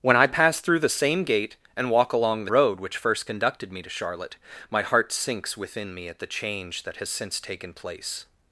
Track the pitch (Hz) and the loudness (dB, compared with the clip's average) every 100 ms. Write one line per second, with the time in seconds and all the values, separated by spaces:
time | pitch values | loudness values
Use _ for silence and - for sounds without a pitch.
0 | 127 123 135 170 160 160 - 165 151 - | 6 6 6 6 4 4 0 2 2 2
1 | 147 175 165 110 107 - _ - 123 117 | 0 0 0 0 -2 -12 _ -6 2 4
2 | 123 120 113 110 98 120 135 92 95 - | 4 2 2 0 2 4 4 2 -8 -4
3 | 120 107 - 107 117 - 95 92 90 - | -2 -2 -4 0 0 -2 -10 -10 -10 -6
4 | 87 87 90 - - - - 107 101 120 | -6 -6 -10 -14 -20 -20 -2 -2 4 4
5 | 107 - - 113 - - 95 113 101 90 | 4 -2 -2 -4 -6 -8 -8 -8 -8 -10
6 | 85 85 90 - 110 101 90 - - - | -12 -10 -8 -6 -4 -6 -8 -8 -10 -8
7 | 98 - 101 - - 95 90 82 92 87 | -8 -6 -6 -6 -8 -10 -10 -10 -10 -10
8 | - - - _ _ | -10 -10 -14 _ _